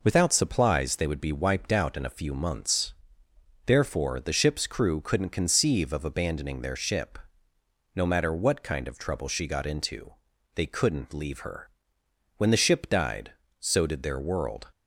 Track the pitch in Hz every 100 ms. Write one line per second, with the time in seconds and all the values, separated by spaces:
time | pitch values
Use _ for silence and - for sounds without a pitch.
0 | 110 170 175 - - - 120 76 65 -
1 | 76 71 80 71 92 95 - 107 76 -
2 | 67 - 76 95 - - - - - -
3 | - - _ _ _ _ - 131 139 85
4 | 69 64 76 - 147 147 - - 104 78
5 | - 104 92 - 87 - 151 117 71 71
6 | 76 76 87 76 69 65 64 64 - 95
7 | - - - _ _ _ _ _ _ -
8 | 90 87 80 82 117 143 - 73 64 -
9 | - 69 67 - 76 71 71 76 - -
10 | - - _ _ _ - 80 - - 76
11 | - 76 76 - - - - _ _ _
12 | _ _ _ _ 107 113 - 170 - 98
13 | 67 52 - _ _ _ - 92 80 73
14 | 78 67 71 92 64 52 - _